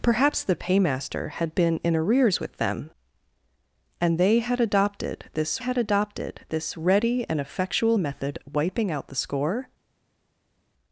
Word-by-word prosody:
Perhaps 250 Hz, +5 st, +3 dB
the 185 Hz, -, +1 dB
paymaster 175 Hz, -9 st, 0 dB
had 160 Hz, +1 st, -4 dB
been 170 Hz, -2 st, +2 dB
in 170 Hz, -1 st, +2 dB
arrears 215 Hz, +6 st, +3 dB
with -, -, -8 dB
them; -, -, -2 dB, 1.1 s
and 170 Hz, -1 st, +2 dB
they 200 Hz, +6 st, +5 dB
had 245 Hz, +1 st, -1 dB
adopted 205 Hz, -3 st, 0 dB
this 155 Hz, +7 st, -1 dB
had 250 Hz, 0 st, -3 dB
adopted 210 Hz, -3 st, -1 dB
this 160 Hz, +1 st, -3 dB
ready 210 Hz, +8 st, +2 dB
and 160 Hz, -2 st, 0 dB
effectual 185 Hz, +10 st, +1 dB
method 145 Hz, -7 st, -3 dB
wiping 170 Hz, -, -1 dB
out 145 Hz, -3 st, -4 dB
the 135 Hz, -, -13 dB
score? 155 Hz, -, -1 dB
185 Hz, 135 wpm, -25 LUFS, 160-225 Hz, 1.1 s, they